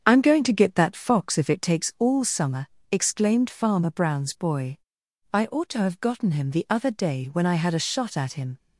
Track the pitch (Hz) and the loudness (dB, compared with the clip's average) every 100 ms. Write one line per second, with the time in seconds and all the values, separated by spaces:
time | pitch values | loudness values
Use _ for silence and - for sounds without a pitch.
0 | - 254 294 311 262 202 190 - 165 - | 6 6 6 4 2 2 2 4 0 0
1 | - 214 - - 147 151 - 165 - _ | 0 0 0 -2 0 -2 0 -2 -2 _
2 | 240 269 247 - 139 131 135 - _ 196 | 0 0 -2 -2 -4 -4 -10 -16 _ -2
3 | - - 208 233 247 - 226 190 165 - | -2 0 2 2 0 0 0 2 0 0
4 | 165 143 139 - 170 143 131 143 _ _ | 0 0 -4 -4 -4 -2 -4 -10 _ _
5 | _ _ _ 202 220 302 349 233 190 175 | _ _ _ -2 0 -4 -4 -2 -2 0
6 | 233 247 208 147 139 151 - 233 269 214 | -4 -2 -2 0 0 -2 -2 -2 -2 -2
7 | 175 131 127 175 175 175 170 165 - - | -2 -2 -4 0 0 2 0 0 -2 -4
8 | 233 156 131 - 131 127 _ | -4 -4 -6 -6 -8 -10 _